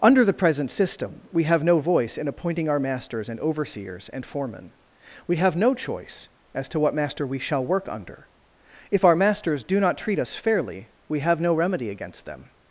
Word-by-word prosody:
Under 245 +3 +9
the 195 - +4
present 150 -8 +1
system 195 -3 -2
we 165 -3 +2
have 165 -1 +3
no 170 0 +5
voice 150 -7 +1
in 150 - -4
appointing 165 +2 -3
our 145 -1 +2
masters 125 -5 -4
and 115 - -7
overseers 105 - -5
and 130 - -8
foremen 135 -7 -8 0.6
we 175 - +2
have 180 0 +3
no 230 +9 +4
choice 255 - -7 0.3
as - - -4
to 160 - -2
what 150 -1 +2
master 145 -1 -2
we 135 +1 -4
shall 135 0 -1
work 195 +6 0
under. - - -11 0.6
If 200 -2 +3
our 170 -2 +9
masters 190 - +1
do 195 +2 +1
not 185 -3 +2
treat 210 -3 -2
us - - -2
fairly 215 - -1 0.2
we 150 - -2
have 165 +2 +2
no 170 0 +3
remedy 165 - 0
against 100 - -10
them. - - -14
160 Hz, 200 wpm, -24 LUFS, 135-185 Hz, 0.6 s, Under